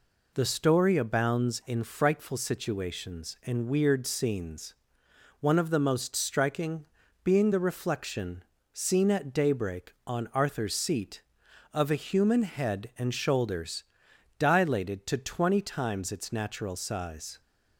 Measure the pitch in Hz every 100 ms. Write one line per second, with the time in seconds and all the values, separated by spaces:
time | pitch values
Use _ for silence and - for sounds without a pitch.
0 | _ _ _ - 127 - 160 165 190 175
1 | 113 113 117 120 123 113 - 117 110 -
2 | 147 151 - 127 - 120 - 98 90 -
3 | - 85 80 - - 120 117 147 147 135
4 | 123 - 123 98 82 78 - _ _ _
5 | _ _ - _ 147 165 160 160 139 127
6 | - - - - 139 - 160 160 147 _
7 | _ _ - 190 214 196 180 - 180 147
8 | - - 92 90 _ _ _ - - 185
9 | 196 202 143 151 147 131 101 90 - _
10 | - 120 113 135 143 - 104 - - 139
11 | 95 - _ _ _ - _ 151 147 147
12 | - 190 202 240 202 147 127 98 101 -
13 | 123 120 - 131 117 87 80 - _ _
14 | _ _ _ _ 147 180 175 113 92 98
15 | - 135 - - 175 202 196 - 120 98
16 | 92 101 - 113 107 - 104 90 - 101
17 | 87 78 - - _ _ _